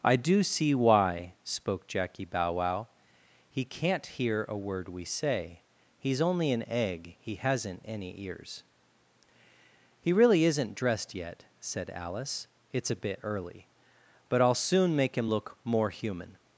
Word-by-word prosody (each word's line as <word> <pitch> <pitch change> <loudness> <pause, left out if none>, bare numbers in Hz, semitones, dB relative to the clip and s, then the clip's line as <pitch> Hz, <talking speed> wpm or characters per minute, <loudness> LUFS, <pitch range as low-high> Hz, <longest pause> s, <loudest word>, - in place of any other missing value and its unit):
"I 125 - +7
do 180 +11 +4
see 155 -5 +3
why," 95 -7 +5
spoke - - -4
Jackie 95 +1 -4
Bow 85 -1 -1
Wow. 90 +5 -2 0.6
"He 130 - -3
can't 170 +5 -1
hear 110 -4 -1
a 105 - -4
word 95 -2 -6
we 90 -1 -10
say. 85 +1 -2 0.4
He's 135 +1 -1
only 170 -3 +2
an 115 -2 -1
egg 90 -8 -3
he 110 - -8
hasn't 115 -7 -2
any 100 -4 -9
ears." 95 -3 -10 1.4
"He 170 - +1
really 210 -3 +8
isn't 145 -10 +2
dressed 115 -3 -1
yet," 85 -2 -10
said - - -5
Alice. 90 +11 -6 0.3
"It's - - -1
a - - 0
bit 100 -2 -5
early. 100 -5 -7 0.6
But 125 0 +3
I'll 125 0 +7
soon 180 +5 +4
make 135 -3 +2
him 115 -2 0
look 110 -1 -2
more 110 -4 +1
human." 95 -6 -8
110 Hz, 150 wpm, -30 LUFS, 90-135 Hz, 1.4 s, really